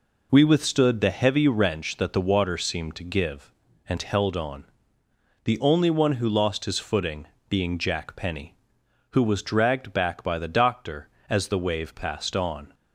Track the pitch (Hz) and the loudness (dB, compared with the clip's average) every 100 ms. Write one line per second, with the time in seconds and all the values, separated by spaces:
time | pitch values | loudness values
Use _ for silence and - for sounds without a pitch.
0 | _ _ _ 135 151 151 - - 123 113 | _ _ _ 6 8 4 2 2 2 4
1 | 101 - 127 139 147 107 95 78 - - | 0 2 2 4 0 2 0 0 -8 -6
2 | 90 98 92 101 92 85 - 87 80 - | -2 0 2 2 2 -2 -4 -6 -8 -10
3 | 87 95 82 71 - _ _ _ - 87 | -4 -2 -2 -6 -18 _ _ _ -8 -6
4 | - 101 101 87 76 69 - _ _ _ | -2 0 0 -2 -6 -10 -18 _ _ _
5 | _ _ _ _ - 110 143 170 175 156 | _ _ _ _ -4 0 2 4 2 2
6 | 151 127 117 104 104 - - - - 107 | 2 2 0 2 0 -2 -6 -6 -2 -2
7 | 87 76 - _ _ 101 87 87 - 80 | -2 -8 -14 _ _ -2 0 -2 -2 -4
8 | - - 92 76 76 _ _ _ _ _ | -8 -8 -6 -6 -12 _ _ _ _ _
9 | _ 135 113 101 - 110 117 131 107 95 | _ 0 2 0 0 2 2 0 -2 -2
10 | 87 - 90 85 82 98 123 117 - 76 | -2 -2 -4 -4 -2 2 2 0 -12 -12
11 | - _ _ 107 - 98 90 80 80 - | -16 _ _ -2 0 -2 -2 -4 -6 -8
12 | 85 73 - 101 90 73 71 _ _ | -8 -8 -4 -2 -2 -6 -12 _ _